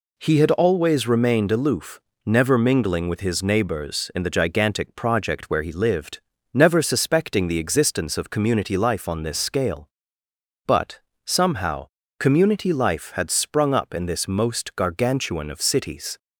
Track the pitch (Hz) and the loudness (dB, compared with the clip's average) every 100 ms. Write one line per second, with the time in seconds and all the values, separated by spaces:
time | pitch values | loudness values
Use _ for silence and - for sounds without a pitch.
0 | _ _ - 151 151 - 180 185 165 147 | _ _ 2 4 4 4 4 4 2 2
1 | 117 117 120 117 98 110 147 107 - - | 2 2 4 2 2 0 0 0 -4 -20
2 | _ _ - 117 131 127 117 131 101 87 | _ _ 0 2 4 4 4 2 2 0
3 | 87 85 95 85 95 107 92 78 73 - | -2 -2 -2 -2 0 0 0 -4 -6 -8
4 | - - 87 92 85 107 107 98 - - | -6 -6 -2 0 0 2 0 -2 -8 -4
5 | 117 113 87 78 - 78 80 80 113 85 | -2 0 -2 -8 -4 -4 -4 -2 -2 -2
6 | 73 - _ _ _ 120 165 165 - 123 | -6 -20 _ _ _ 4 4 4 0 -2
7 | - 160 - 104 90 82 80 139 147 - | 0 -2 0 -2 0 -2 0 0 0 -2
8 | 80 - - 110 107 113 95 95 113 104 | -4 -6 -6 -2 0 0 0 -2 0 -2
9 | - 80 78 76 - 139 127 78 - _ | -4 -6 -4 -6 -4 -2 -4 -6 -12 _
10 | _ _ _ _ _ _ - 113 - - | _ _ _ _ _ _ 0 0 0 -14
11 | _ _ - - 180 117 87 71 69 _ | _ _ -4 0 0 0 -4 -6 -10 _
12 | _ _ 135 147 202 208 185 147 113 80 | _ _ 2 4 4 2 -2 0 0 -2
13 | - - 85 - - 147 147 127 - 85 | -6 -6 -2 -4 -2 0 2 0 -2 -6
14 | 87 82 - 95 117 117 - - 90 85 | -4 -4 -2 0 0 -2 -10 -4 -4 0
15 | 120 135 - 82 76 71 - 135 - 73 | -2 0 -4 -6 -6 -4 -2 -2 -4 -10
16 | - - _ | -12 -12 _